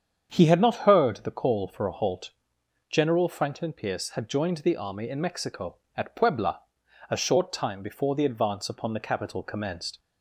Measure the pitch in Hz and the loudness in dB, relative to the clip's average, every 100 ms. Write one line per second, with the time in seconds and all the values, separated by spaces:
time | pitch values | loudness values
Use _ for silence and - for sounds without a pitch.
0 | _ _ _ - 160 170 226 - - 196 | _ _ _ 6 8 8 6 4 6 6
1 | 131 101 - - 135 107 95 - 101 - | 6 0 -8 -4 -2 -2 -4 -4 -4 0
2 | 104 90 - _ _ _ _ _ _ - | -2 -2 -12 _ _ _ _ _ _ 0
3 | 151 170 170 - 147 - 165 - 104 92 | 2 2 0 -2 -4 -4 -8 -6 -6 -6
4 | - - 113 139 170 165 175 165 101 98 | -6 -8 -2 -2 0 -2 -2 -2 -6 -8
5 | 117 139 170 - 139 - 90 - _ - | -8 -4 -6 -6 -10 -8 -10 -10 _ -8
6 | - - 233 127 90 - _ _ _ _ | -8 0 0 2 -4 -4 _ _ _ _
7 | - 110 - 135 185 - 123 98 98 - | -6 -4 2 2 2 -6 -6 -6 -12 -4
8 | 139 139 143 113 107 101 - - 113 107 | -2 0 -2 0 0 0 -8 -6 -6 -6
9 | - 117 104 95 - 104 104 85 - - | -4 -4 -4 -8 -8 -6 -6 -8 -12 -14
10 | _ _ | _ _